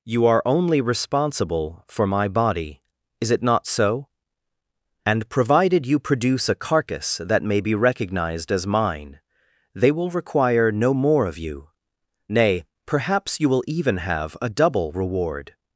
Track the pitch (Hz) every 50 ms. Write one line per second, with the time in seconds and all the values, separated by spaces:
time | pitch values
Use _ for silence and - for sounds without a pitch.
0 | _ 113 113 120 117 117 113 113 - 120 139 170 180 170 160 143 120 117 120 -
1 | - _ - 139 147 151 139 - 101 80 82 80 78 80 85 - _ - - -
2 | 107 98 98 101 104 101 92 113 117 110 92 85 80 76 69 _ _ _ _ _
3 | _ _ _ _ 117 110 120 - 117 123 117 - - - - - 107 101 110 135
4 | 139 _ _ _ _ _ _ _ _ _ _ _ _ _ _ _ _ _ _ _
5 | _ 104 110 113 110 _ - 135 120 110 143 165 190 185 180 175 127 123 147 143
6 | - - 143 123 120 127 131 123 - - 98 _ - - 160 156 151 - 82 69
7 | - - - - 85 90 110 101 - 107 101 101 95 107 110 101 117 123 127 -
8 | 113 87 92 92 82 82 82 82 82 - 101 92 87 101 101 110 110 98 80 73
9 | 73 71 71 - _ _ _ _ _ _ _ _ _ _ _ 95 123 135 151 165
10 | 175 180 170 175 160 - - 151 131 123 120 117 113 113 104 104 117 127 139 131
11 | 135 147 156 143 110 90 76 82 82 80 73 71 73 _ _ _ _ _ _ _
12 | _ _ _ _ _ - 104 117 113 104 92 87 - _ _ _ _ - 151 143
13 | 117 160 196 196 _ - - - 156 139 131 127 - - 156 165 151 135 101 90
14 | 82 92 85 78 78 78 - - - 120 98 - 151 175 131 101 85 78 78 92
15 | 95 90 92 92 87 82 71 71 69 - _ _ _ _ _